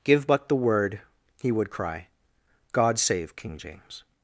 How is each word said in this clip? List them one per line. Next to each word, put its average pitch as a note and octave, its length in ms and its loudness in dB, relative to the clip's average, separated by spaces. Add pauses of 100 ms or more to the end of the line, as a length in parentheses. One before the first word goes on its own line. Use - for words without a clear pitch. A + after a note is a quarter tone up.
Give C#3+ 240 4
but C#3+ 220 2
the D3 80 2
word, G#2+ 460 0 (400)
he B2+ 100 0
would A2 180 -2
cry, E2+ 380 -8 (640)
"God A#2 260 2
save F2 380 -2
King D#2 220 -12
James!" - 460 -18 (200)